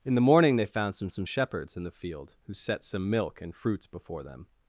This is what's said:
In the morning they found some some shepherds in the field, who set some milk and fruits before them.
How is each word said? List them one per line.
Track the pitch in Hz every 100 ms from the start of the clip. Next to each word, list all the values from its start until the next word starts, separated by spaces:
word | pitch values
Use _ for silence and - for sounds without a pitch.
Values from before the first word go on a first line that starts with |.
In | 135
the | 123
morning | 123 160 160
they | 120
found | 104 110 104
some | - 95
some | -
shepherds | 92 - 131 87 71
in | 92
the | 87
field, | _ 90 78 71 _ -
who |
set | 98 - 107
some | - 101 95
milk | 113 82 -
and | 87
fruits | - 117 101
before | - 76 - 82
them. | 69 64 - _